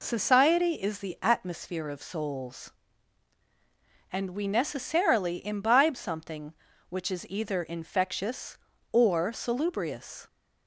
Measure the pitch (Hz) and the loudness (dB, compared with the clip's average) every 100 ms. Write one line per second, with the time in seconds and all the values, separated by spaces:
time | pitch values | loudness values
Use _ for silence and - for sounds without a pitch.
0 | - 233 - 254 294 339 349 302 202 202 | -4 -4 4 6 6 4 2 0 -4 -4
1 | 196 - 208 233 180 170 - 165 151 143 | -8 -2 0 0 0 -8 -6 -4 -4 -8
2 | - 170 151 139 127 123 - _ _ _ | -6 -4 -2 -4 -6 -10 -18 _ _ _
3 | _ _ _ _ _ _ _ _ _ _ | _ _ _ _ _ _ _ _ _ _
4 | _ 190 190 185 196 214 285 269 - 330 | _ -4 -4 -4 0 0 0 -6 -2 2
5 | 381 226 180 175 208 208 214 254 311 254 | 4 2 2 -2 -4 -4 4 6 4 0
6 | - 160 - 156 151 - _ _ _ 185 | -6 -6 -6 -8 -8 -14 _ _ _ -6
7 | - 175 - 202 214 190 170 170 160 196 | -4 -6 -4 -4 -2 -2 -2 -6 -2 0
8 | 185 - 202 254 - - _ _ _ 226 | 0 -2 -4 -6 -12 -16 _ _ _ 4
9 | 226 170 185 220 - 247 330 220 165 120 | 6 4 0 -2 -4 0 0 0 -4 -6
10 | - - - _ _ _ | -10 -18 -18 _ _ _